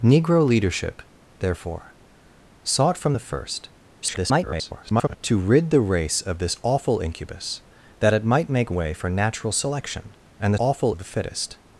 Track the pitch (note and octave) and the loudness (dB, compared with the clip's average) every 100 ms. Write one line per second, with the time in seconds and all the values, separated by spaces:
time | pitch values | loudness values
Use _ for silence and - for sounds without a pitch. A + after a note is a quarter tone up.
0 | A2+ D3 D#3+ E3+ D3 A2+ G2 - E2+ - | 8 6 6 4 6 4 2 -2 -6 -10
1 | - - - - F#2+ F2 E2+ E2 - - | -20 -20 -20 -6 -4 -4 -8 -12 -14 -20
2 | - _ _ _ - - - - D3 F3+ | -20 _ _ _ -20 -12 -4 2 2 2
3 | D3+ B2+ - C2+ - - - - - - | -2 -2 -4 -8 -8 -12 -12 -20 -20 -10
4 | - - F2 - - D#2+ - - - A2 | -6 -4 0 0 0 -6 -6 -12 0 0
5 | D3 - - A2 F#2 C3+ E3 D3+ G2+ F2+ | 0 -4 0 0 4 4 6 2 4 0
6 | D#2 - - E2+ F2+ - A#2 C#3 - G#2+ | 0 -4 -4 -4 -4 -4 -2 -2 0 -2
7 | E2 E2 - - - - - - - - | -2 -6 -12 -12 -12 -12 -14 -20 -20 0
8 | G#2+ G#2+ A2 C3 E3 B2+ A#2+ F2 D#2+ E2 | 2 2 2 0 2 -2 0 -2 -2 -4
9 | F#2 F#2 G#2+ - A2+ - C#3+ C#3+ - - | -4 0 -2 -2 -4 -4 -4 -6 -8 -12
10 | - - - - G#2 G#2 B2+ C#3 B2 F2+ | -14 -20 -20 -4 0 2 0 0 -2 -2
11 | F#2 - - - - - _ | -6 -6 -6 -8 -10 -12 _